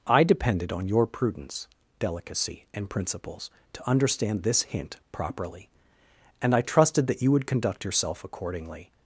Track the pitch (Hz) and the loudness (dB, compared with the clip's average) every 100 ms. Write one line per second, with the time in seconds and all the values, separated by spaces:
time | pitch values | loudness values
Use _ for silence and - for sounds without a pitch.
0 | - 123 170 196 120 95 87 87 95 110 | 6 6 6 4 4 0 -2 -4 2 2
1 | 120 - 120 - 67 - - _ _ _ | 2 0 -2 -2 -12 -14 -14 _ _ _
2 | 104 85 - - - 85 _ - 101 107 | -4 -4 -6 -6 -6 -8 _ -10 -4 -4
3 | 92 - - - - _ _ - - 131 | -4 -6 -10 -12 -16 _ _ -8 0 2
4 | 135 - 107 107 98 120 - 92 67 - | 2 0 -2 0 0 0 -2 -6 -8 -14
5 | _ - 78 - 87 85 - _ _ _ | _ -8 -6 -6 -10 -10 -20 _ _ _
6 | _ _ _ _ 123 123 - - 156 - | _ _ _ _ 2 2 4 6 6 4
7 | 131 123 127 143 135 127 107 - 98 - | 0 0 2 2 2 0 0 -4 -4 -2
8 | 82 85 - - 90 90 80 78 - _ | -2 -6 -10 -8 -6 -6 -8 -12 -16 _